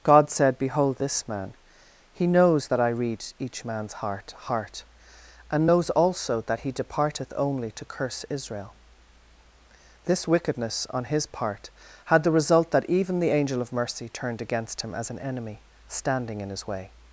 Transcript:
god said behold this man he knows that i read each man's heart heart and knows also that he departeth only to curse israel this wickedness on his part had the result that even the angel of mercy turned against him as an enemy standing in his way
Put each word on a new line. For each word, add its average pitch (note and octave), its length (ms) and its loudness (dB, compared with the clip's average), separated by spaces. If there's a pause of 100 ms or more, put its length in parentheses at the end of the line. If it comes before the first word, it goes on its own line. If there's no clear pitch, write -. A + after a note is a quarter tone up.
god D3 280 8
said C3+ 260 2
behold C3+ 400 0
this - 300 -4
man G2+ 280 -8 (560)
he - 140 -2
knows F3 440 4
that B2 120 2
i A#2+ 80 4
read A#2 340 -2 (140)
each - 260 -10
man's A2 380 -8
heart G2 300 -6
heart - 540 -6 (680)
and D#3 160 2
knows E3+ 240 4
also D#3+ 540 0
that A2+ 180 -4
he C#3 100 -4
departeth C#3+ 640 -4
only C3+ 380 -2
to - 100 -14
curse - 460 -8
israel A2 460 -8 (1300)
this F3+ 200 0
wickedness C#3 680 0
on B2+ 140 -4
his D3 220 -2
part - 440 -8 (340)
had D#3+ 180 6
the E3 80 4
result D#3+ 400 4
that - 180 2
even F3+ 300 0
the D#3+ 120 2
angel C#3 300 2
of A#2 120 -6
mercy A#2+ 340 -4
turned A#2 340 -8
against A2+ 400 -4
him G#2+ 140 -8
as A#2 160 -8
an A#2+ 80 -10
enemy A#2+ 440 -8 (220)
standing B2 540 -4
in G2 100 -6
his G2 160 -8
way F#2+ 280 -8 (200)